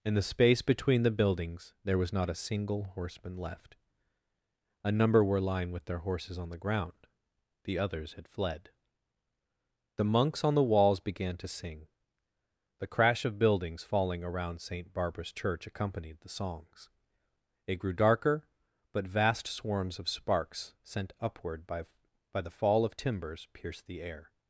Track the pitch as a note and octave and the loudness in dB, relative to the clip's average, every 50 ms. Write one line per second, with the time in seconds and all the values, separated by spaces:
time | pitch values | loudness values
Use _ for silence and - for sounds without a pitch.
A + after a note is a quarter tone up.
0 | _ G#2+ G#2 G2+ F#2+ - - - B2 A#2+ B2 - - - B2 - - - C3 A#2+ | _ 2 2 2 0 0 4 6 6 8 8 6 4 0 0 2 2 2 4 4
1 | A#2 A#2+ A2 G#2 G#2+ G2+ F#2 E2+ E2+ E2 E2+ E2+ - - _ _ _ G2 F#2+ F#2 | 4 2 4 4 4 4 4 0 -2 -6 -8 -12 -14 -20 _ _ _ 2 2 2
2 | F2+ F2 - F#2+ F2+ F2 E2 - - - A2 G#2 G#2 G2+ G#2 G#2 G#2 F#2+ - F#2+ | 2 2 0 0 0 0 -2 -6 -6 -4 -4 -2 -2 -2 -2 -4 -4 -8 -8 -8
3 | F2 F2 - - - F#2 F2+ F2+ F2 E2+ E2+ - _ - - _ _ _ _ _ | -8 -8 -10 -12 -14 -12 -10 -8 -8 -8 -8 -12 _ -20 -20 _ _ _ _ _
4 | _ _ _ _ _ _ _ _ _ _ _ _ _ _ _ _ - G2+ G2+ G#2+ | _ _ _ _ _ _ _ _ _ _ _ _ _ _ _ _ -2 0 2 4
5 | A2+ A2+ A2 A2+ G#2 G2 G2 G2 F#2+ F#2+ F#2+ F#2 F2+ F2+ F2+ F2 _ - F2+ E2+ | 4 6 8 6 6 6 2 2 0 0 0 -2 -2 -4 -6 -8 _ -6 -6 -4
6 | E2 F#2+ F#2 E2+ - - F2+ F2 F2 E2 F2 E2 - G2 A2 G#2+ - F2+ - _ | -2 -4 -4 -4 -6 -10 -10 -10 -8 -10 -10 -6 -4 -2 -2 -2 -2 -4 -8 _
7 | - _ _ _ _ _ _ _ _ _ _ _ _ - F#2+ E2+ G2+ G2 - D#2+ | -20 _ _ _ _ _ _ _ _ _ _ _ _ -4 -2 -2 -2 -2 -4 -6
8 | D#2 D#2+ - - E2 - - - G2 F2 D#2+ F2+ _ - _ _ _ _ _ _ | -8 -10 -12 -16 -18 -14 -6 -4 -4 -4 -4 -6 _ -20 _ _ _ _ _ _
9 | _ _ _ _ _ _ _ _ _ _ _ _ _ _ _ _ _ _ _ - | _ _ _ _ _ _ _ _ _ _ _ _ _ _ _ _ _ _ _ 0
10 | G#2 G#2 G#2+ A#2 C3 D#3 - - - D3+ D3 D3 C#3 A#2+ G#2+ G#2 G2+ G2+ G2+ F#2+ | 0 4 4 4 4 2 0 0 0 2 4 4 4 6 6 6 6 6 4 2
11 | _ G#2 F2 - G2 F2+ F2+ F2 - F#2 - - - F2 D#2 D#2 D#2 _ _ _ | _ -8 -6 -4 -6 -6 -6 -6 -10 -10 -10 -10 -10 -12 -12 -12 -16 _ _ _
12 | _ _ _ _ _ _ _ _ _ _ _ _ _ _ _ _ G2 - - - | _ _ _ _ _ _ _ _ _ _ _ _ _ _ _ _ -12 -6 2 4
13 | A2+ A#2 A#2+ - - A#2+ G#2 G2+ A2+ A2 G#2 F#2 F2+ E2 E2 D#2+ - - - G2+ | 4 4 4 2 -2 -4 0 4 4 4 4 4 0 -6 -8 -10 -8 -2 0 0
14 | F#2+ F#2 F2+ F2 F2 F2 F2 F2+ F2 F2 F2 E2+ - - F#2 F2 E2+ - _ F#2+ | 0 0 -2 -4 -4 -4 -4 -4 -4 -4 -6 -8 -8 -10 -10 -10 -10 -8 _ -4
15 | F2+ F2 E2 - E2 - - - - G#2 E2+ D#2+ - - _ - G#2 G2 F#2 G2 | -4 -2 -4 -6 -10 -10 -10 -4 -4 -4 -4 -4 -8 -14 _ -4 -4 -4 -4 -6
16 | E2 D#2+ D#2 _ _ - - - G2+ F#2 F2 F2 - _ _ - - _ _ _ | -10 -10 -14 _ _ -14 -8 -6 -6 -6 -6 -8 -12 _ _ -20 -20 _ _ _
17 | _ _ _ _ _ _ _ _ _ _ _ _ _ - F#2+ F2+ - F#2+ F2 - | _ _ _ _ _ _ _ _ _ _ _ _ _ -6 -6 -2 -2 -4 2 4
18 | G#2+ G#2+ A2+ - - D3 D3 D3+ - _ _ _ _ _ _ _ _ _ _ G#2 | 6 6 6 6 4 2 2 2 -2 _ _ _ _ _ _ _ _ _ _ -4
19 | F#2+ F#2+ F#2 G#2+ G#2+ A2 A2+ - - - - - - A2 G2+ G2 F#2+ F#2 - - | -4 0 2 4 4 4 2 0 -6 -10 -10 -8 -4 -2 -2 -2 -2 -4 -6 -8
20 | F2+ - - - - - G2 F2 D#2 _ - - - - _ _ _ - - G#2 | -8 -8 -8 -6 0 2 2 2 2 _ -10 -14 -14 -14 _ _ _ -8 -6 -6
21 | G2 F2+ - _ A#2 A2+ _ - - F2 E2 D#2+ E2 - E2+ E2+ E2+ _ _ _ | -6 -6 -8 _ -6 -6 _ -6 -8 -8 -8 -8 -8 -8 -8 -8 -8 _ _ _
22 | _ _ _ _ _ _ - G2 F2 F2 - - G#2+ G2+ G#2 A2+ A2+ A2 - - | _ _ _ _ _ _ -6 -6 -6 -6 -6 0 2 4 4 4 2 0 -2 -4
23 | - C#3 A2+ F#2 E2 D#2 D#2+ - - _ _ - - E2+ D#2+ - _ - F2+ D#2+ | -4 -4 -2 -2 -6 -8 -10 -12 -14 _ _ -12 -10 -10 -10 -10 _ -14 -12 -10
24 | E2 F2 D#2+ D2+ D2+ - _ _ _ | -10 -10 -12 -12 -16 -20 _ _ _